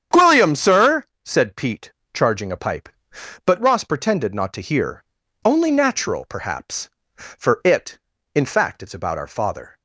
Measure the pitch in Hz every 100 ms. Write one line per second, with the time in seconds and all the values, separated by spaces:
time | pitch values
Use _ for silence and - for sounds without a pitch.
0 | _ 339 359 294 180 147 - 190 247 311
1 | - _ - - 113 - 131 104 - _
2 | _ - 123 110 98 90 107 78 - _
3 | _ - - - - 185 247 247 - 143
4 | 220 196 107 101 95 - 95 147 71 -
5 | _ _ _ _ 220 320 330 285 277 -
6 | - 80 - 98 98 69 - - - _
7 | _ _ - - - - 180 147 - -
8 | _ _ _ 147 135 214 165 - - 92
9 | 90 80 73 - 104 76 60 _